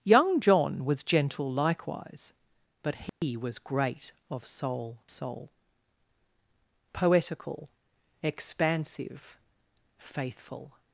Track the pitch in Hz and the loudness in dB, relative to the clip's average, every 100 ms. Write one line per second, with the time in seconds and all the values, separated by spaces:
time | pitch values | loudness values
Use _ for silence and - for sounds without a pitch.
0 | 196 226 359 349 202 185 143 - 131 143 | 8 8 8 4 6 6 6 -2 -2 -2
1 | - 165 143 - 139 131 156 165 - - | 2 2 2 -2 -4 0 0 0 -6 -10
2 | - 156 - _ _ _ _ _ 151 - | -12 -14 -16 _ _ _ _ _ -6 -6
3 | - _ 151 120 123 113 - 139 135 - | -12 _ -4 -4 -6 -8 -4 0 0 -2
4 | - _ _ 127 - - 135 123 117 117 | -16 _ _ -10 -8 -6 -4 -4 -8 -12
5 | - - 127 - - _ _ _ _ _ | -10 -8 -8 -10 -14 _ _ _ _ _
6 | _ _ _ _ _ _ _ _ _ - | _ _ _ _ _ _ _ _ _ 0
7 | 175 175 - 156 - - 147 _ _ _ | 4 4 2 -10 -10 -10 -12 _ _ _
8 | _ _ 156 - - - 160 165 151 - | _ _ -6 -4 -10 0 0 0 -4 -8
9 | - 135 - - _ _ _ _ _ _ | -10 -12 -20 -20 _ _ _ _ _ _
10 | - - 131 - - 131 139 _ _ | -10 -6 -6 -8 -14 -14 -14 _ _